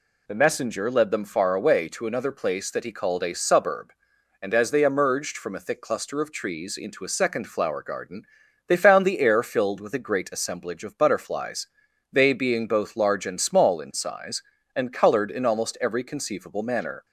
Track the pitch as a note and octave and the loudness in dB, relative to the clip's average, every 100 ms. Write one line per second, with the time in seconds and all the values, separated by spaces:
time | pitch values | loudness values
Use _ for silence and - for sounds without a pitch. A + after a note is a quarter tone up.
0 | _ _ - G#2 D3+ - B2 F#2+ G#2+ B2+ | _ _ -12 2 2 2 -4 -4 0 2
1 | G#2+ G#2 G2+ A2 F#2 F#2+ C3+ G2 D#2+ - | 2 0 -2 0 2 2 2 2 0 -8
2 | A2+ B2 C3 C3 G#2 F#2 - A#2 A#2 - | -6 -4 -6 -4 -4 -4 -4 -6 -8 -4
3 | F#2+ F2+ F2 F2+ - E3+ F2+ A#1+ - _ | -2 -2 -4 -4 2 2 2 -8 -12 _
4 | _ _ _ _ G2 A2+ A#2 D3 C#3+ C#3 | _ _ _ _ 0 2 4 2 2 2
5 | C#3 C3 D3+ - A2 F#2 - A#2+ - G#2+ | 0 0 -4 -10 -10 -8 -8 -8 -4 -6
6 | - C#3+ D3+ - G2+ D#2+ F#2 - F#2+ - | -4 -6 -6 -6 -6 -6 -8 -10 -12 -12
7 | F#2 - F3+ C3+ G2 - E2+ C#2+ - B1+ | -8 -2 -2 -2 -6 -2 -2 -2 -8 -10
8 | - F#2 _ _ _ _ _ F3 G3+ G3 | -10 -16 _ _ _ _ _ 6 8 8
9 | F#3+ F#3+ A#2+ A2 B2 B2 G2+ G2+ G#2 C3+ | 6 2 4 4 2 0 0 -2 -6 -8
10 | A2+ G2 F2+ - - F2+ F2 E2 G#2 _ | -2 -2 -2 -8 -6 -6 -8 -10 -12 _
11 | D3+ G#2+ - D2+ C2 - - _ _ _ | 2 2 -2 -8 -6 -10 -12 _ _ _
12 | _ C3+ C3+ B2+ C3 A#2 A2+ A2 G2+ A2+ | _ 4 4 4 0 0 0 0 0 0
13 | G2+ G2+ G2+ F#2 - F#3+ C3 E2+ C#2 - | 2 2 -4 -6 0 4 4 2 -6 -8
14 | - - F#2+ - _ _ _ - B2+ - | -8 -10 -10 -12 _ _ _ -6 -6 4
15 | F#3+ A#2 G#2 B2+ B2+ A2 A2 - A#2+ A2+ | 4 4 0 -2 0 0 -4 -4 -4 -2
16 | B2 D3 - F#2+ F2 G2 A2+ A#2 D#2+ C2+ | -6 -10 -8 -8 -8 -8 -4 -4 -6 -10
17 | _ | _